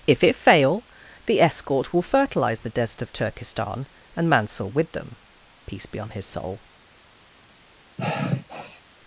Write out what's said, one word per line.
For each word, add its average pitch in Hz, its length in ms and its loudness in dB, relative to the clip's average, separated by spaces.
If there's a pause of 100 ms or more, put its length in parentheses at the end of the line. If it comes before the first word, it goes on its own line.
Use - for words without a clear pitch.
If 143 160 4
it 185 120 4
fail, 170 480 4 (420)
the - 160 2
escort 139 520 2
will 175 80 2
fertilize 165 600 0
the - 80 -10
desert 117 340 -2
of - 100 -12
Turkestan, 110 760 -4 (280)
and 170 140 0
Mansur 110 380 0
with 139 240 -2
them, - 240 -10 (520)
peace - 180 -8
be - 140 -10
on 107 100 -10
his 101 160 -4
soul." - 360 -4 (2500)